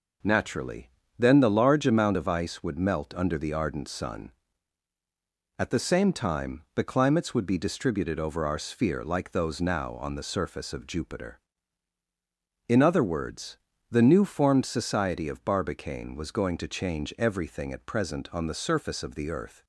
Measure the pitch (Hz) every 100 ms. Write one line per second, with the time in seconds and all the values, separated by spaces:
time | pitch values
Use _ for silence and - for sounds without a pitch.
0 | _ _ 95 107 - - 64 57 - _
1 | _ - 120 143 120 104 127 151 143 113
2 | 104 87 92 85 87 - 87 78 95 82
3 | 73 90 90 80 76 78 78 73 67 -
4 | 65 53 53 _ _ _ _ _ _ _
5 | _ _ _ _ _ - 95 120 - 180
6 | 202 - 101 73 67 65 _ - - 131
7 | 131 160 - 123 90 90 95 - 135 101
8 | 82 78 78 78 76 76 - - 101 67
9 | 65 90 - 95 82 76 87 85 64 60
10 | 69 71 - - 82 - - 69 60 85
11 | 78 - 58 - _ _ _ _ _ _
12 | _ _ _ _ _ _ - 120 151 175
13 | 104 78 60 57 - - _ _ _ 117
14 | 117 185 202 - 139 135 - 120 - 107
15 | 98 82 76 67 - 98 85 73 - 64
16 | 60 65 76 - 95 85 82 - 95 78
17 | 73 - 117 95 80 - 69 65 - 113
18 | 90 71 - 87 80 76 - 156 - 76
19 | 69 65 76 76 55 -